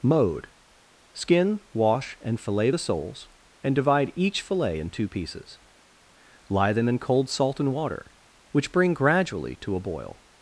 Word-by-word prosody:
Mode. - - +3 0.7
Skin, 180 +4 +3
wash, 110 +4 +1
and 115 -2 -3
fillet 105 +4 +1
the 170 - +2
soles, - - -5 0.4
and 135 - +1
divide 140 0 +3
each 195 +3 0
fillet 170 - -1
in 80 +2 -7
two 110 -3 -3
pieces; 95 -6 -9 0.9
lie 100 +1 +2
them 115 +2 +1
in 120 0 +1
cold 130 0 +2
salt 135 +1 0
and 135 -2 +1
water, 150 0 -5 0.4
which 145 0 +1
bring 180 -1 +4
gradually 150 - +1
to 100 - -6
a 90 - -2
boil. - - -9
135 Hz, 155 wpm, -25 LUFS, 110-155 Hz, 0.9 s, bring